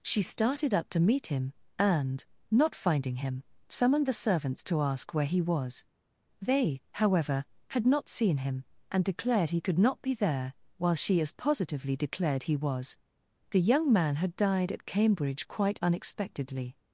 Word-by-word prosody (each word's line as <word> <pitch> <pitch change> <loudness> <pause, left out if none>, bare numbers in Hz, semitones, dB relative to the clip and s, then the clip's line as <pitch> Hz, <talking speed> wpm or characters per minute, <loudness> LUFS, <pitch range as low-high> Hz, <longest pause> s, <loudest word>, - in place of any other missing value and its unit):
She 210 - +2
started 265 - +1
up 170 - +1
to 170 - 0
meet 230 +11 +3
him, 135 -2 -3 0.2
and, 145 -9 +1 0.2
not 285 +9 +4
finding 135 -8 0
him, 130 0 -5 0.3
summoned 280 +4 +4
the 260 -5 +1
servants 155 - 0
to 160 -4 0
ask 135 -2 -1
where 150 -2 +1
he 175 +5 +1
was. 150 -8 -2 0.6
They, 195 - +1
however, 165 -10 +1 0.2
had 245 -3 -1
not 280 +3 +3
seen 200 - +2
him, 130 -1 -4 0.3
and 190 -1 +1
declared 195 -2 0
he 170 0 0
could 180 -2 -1
not 250 +7 +4
be 265 - -1
there; 140 - -1 0.2
while 175 -1 +1
she 175 +2 +3
as 155 -1 0
positively 155 - -1
declared 145 -1 -2
he 155 -3 0
was. 135 -3 -3 0.5
The 190 - +4
young 260 - +4
man 160 -8 +3
had 175 +3 -2
died 190 -2 +1
at - - -9
Cambridge 185 -10 +1
quite 205 0 -1
unexpectedly. 140 -7 -3
175 Hz, 165 wpm, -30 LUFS, 140-210 Hz, 0.6 s, not